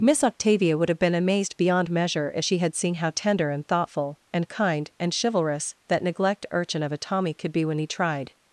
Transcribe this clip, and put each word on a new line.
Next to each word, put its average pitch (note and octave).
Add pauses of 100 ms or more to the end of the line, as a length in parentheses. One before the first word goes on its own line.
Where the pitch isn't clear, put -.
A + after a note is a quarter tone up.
Miss C#4+
Octavia G3
would E3+
have E3
been F3
amazed F#3
beyond F3+
measure E3+
if D#3+
she F3+
had E3+
seen F3
how D#3+
tender E3+
and C#3+
thoughtful D3 (120)
and E3+
kind D#3+
and F3
chivalrous D#3+ (140)
that F3
neglect F#3+
urchin E3+
of D3
a D3
Tommy F#3
could D#3+
be D#3+
when D#3
he D#3
tried. D3+ (220)